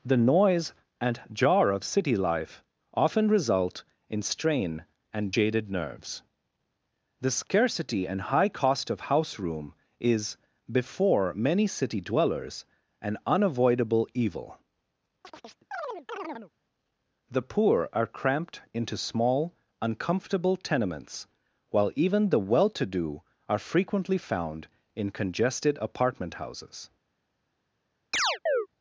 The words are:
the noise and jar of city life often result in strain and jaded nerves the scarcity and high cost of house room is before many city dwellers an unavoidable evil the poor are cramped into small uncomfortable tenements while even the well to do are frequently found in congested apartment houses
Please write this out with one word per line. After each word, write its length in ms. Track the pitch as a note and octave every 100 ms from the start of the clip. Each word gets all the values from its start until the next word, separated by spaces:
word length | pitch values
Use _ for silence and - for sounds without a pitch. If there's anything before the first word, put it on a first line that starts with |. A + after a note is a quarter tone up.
the 140 | B2+ B2+
noise 560 | A#2 E3 G3+ F3 D#3+ - _ _
and 200 | B2 A#2+ -
jar 380 | G#2+ B2+ F#3+ A#2
of 140 | G2
city 320 | - G3+ D3
life 480 | G#2 F2+ E2 D#2+ - _ _ _
often 320 | - D3+ A3 G#3+
result 560 | G#3+ A#2 F#2+ F#2 - - _ _
in 140 | G#2+
strain 600 | - - D#3+ C#3+ F2+ D#2+ - _ _
and 180 | A2 G2+
jaded 400 | A2+ G#2+ A2 G#2+
nerves 540 | F#2+ D2 A1+ - - _ _ _ _ _ _ _ _ _ _
the 120 | C3
scarcity 720 | - - G3 B3 - D3+ G#2 E2+
and 140 | G2
high 280 | G#2 C3+ G3+
cost 420 | - C3+ C3+ -
of 100 | G#2+
house 400 | - D3 D#3 -
room 340 | F2+ D#2 D2+ _ _ _
is 380 | A#2+ A2+ G2+ - _ _ -
before 640 | A#2+ B2 - G3 A#2+ F#2
many 320 | D#2+ B2 F#3 G#3+
city 340 | - B2+ G#2+
dwellers 640 | F2 A#2+ D#3 D2 C2 - - _ _ _
an 140 | G#2+ G#2+ -
unavoidable 800 | F3 G3+ B2 B2 B2 A2+ A2+ A2+
evil 440 | B2 A2 D#2+ A1 - _ _ _ _ _ _ - - - - _ F5+ D5 G4 C4+ G#4+ F4 B3 G3 _ _ _ _ _ _ _ _
the 120 | B2+
poor 480 | B2 - G#3+ G2+ D#2+
are 140 | A2 A2+
cramped 560 | - C3+ C#3+ E3+ - -
into 240 | A#2 A2+ A2+
small 580 | - A#2 A#2+ C3 E3+ _ _ _
uncomfortable 720 | A2+ A2+ - F#3 - F#3+ F3+ F#3
tenements 720 | - C#3+ G2 D#2 A#1 - - _ _ _ _
while 220 | G#2+ G#2
even 360 | C3 F3 G#3 G#3
the 100 | C3+
well 300 | F#2+ B2 G3+
to 160 | - G#2+
do 360 | F2+ D#2+ D2 _ _ -
are 80 | G#2+
frequently 600 | - E3 F#3 G3+ F3+ F#3+
found 500 | - G2 E2 D#2 - _ _ -
in 140 | G2+
congested 680 | - G2 F2 A#2+ - D3+ D3
apartment 540 | A2+ - B2+ - F2 -
houses 540 | B1 - - - - _ _ _ _ _ _ _ _ _ _ _ _ - G#5 B4 E5 C5 G4+ _